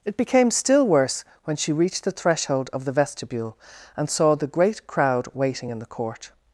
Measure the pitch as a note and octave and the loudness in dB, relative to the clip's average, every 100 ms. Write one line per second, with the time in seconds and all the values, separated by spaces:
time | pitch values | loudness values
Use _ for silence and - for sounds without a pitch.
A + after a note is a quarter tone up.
0 | - G#3 A#3+ C4 B3 - - C#4 B3+ D3+ | -6 -4 2 4 4 2 2 4 6 4
1 | C3 - - _ - D3+ - D3+ F3+ - | 2 -4 -12 _ -6 -4 -2 2 0 0
2 | G3 - F3+ D#3+ - C3+ C3 C3 C3 C3 | -6 -2 0 0 0 -2 -2 -6 -2 0
3 | C#3+ - - A#2+ A2+ - - - - - | -2 -4 -8 -8 -8 -12 -20 -20 -16 -6
4 | D3 - D#3 D3 C#3+ D#3+ F#3+ A3 - - | -4 2 2 2 0 2 0 0 -8 0
5 | C#3 B2 - B2+ C3+ B2+ B2 A2+ A2 - | 2 0 -4 -2 -2 -2 -10 -10 -12 -8
6 | A2+ A2+ - _ _ | -8 -8 -18 _ _